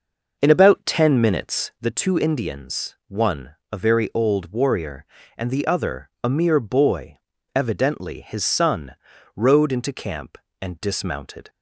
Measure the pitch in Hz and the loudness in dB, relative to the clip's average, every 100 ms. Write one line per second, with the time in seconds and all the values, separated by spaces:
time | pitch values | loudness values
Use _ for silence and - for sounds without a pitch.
0 | _ _ _ _ 147 151 196 - - - | _ _ _ _ 4 8 8 6 -2 2
1 | 156 131 110 82 - - - _ 117 117 | 4 6 4 2 -4 -8 -8 _ -6 -2
2 | 190 180 160 147 87 69 67 - - _ | -2 0 0 -2 -4 -8 -10 -10 -10 _
3 | _ 101 110 73 65 - _ 98 110 117 | _ -2 0 -2 -8 -20 _ -2 0 0
4 | 110 113 110 101 82 107 135 101 78 67 | 0 -2 0 0 -4 -2 0 0 -4 -12
5 | _ - - - 123 135 147 175 98 65 | _ -20 -20 -8 -4 -2 -2 -2 -2 -6
6 | 71 _ 120 139 170 156 107 127 143 85 | -14 _ -2 0 2 0 2 2 2 0
7 | 65 73 _ _ _ 135 123 92 135 - | -8 -20 _ _ _ -4 -2 0 -2 -2
8 | 87 67 - 110 - - 165 101 67 - | -8 -10 -10 -6 -4 0 0 0 -6 -18
9 | _ - _ - 120 147 151 123 143 - | _ -20 _ 0 4 4 4 -2 -4 -8
10 | 104 78 69 - _ _ 92 85 101 - | -8 -8 -10 -20 _ _ -10 -4 -4 -4
11 | 92 71 67 - - _ | -4 -6 -8 -18 -20 _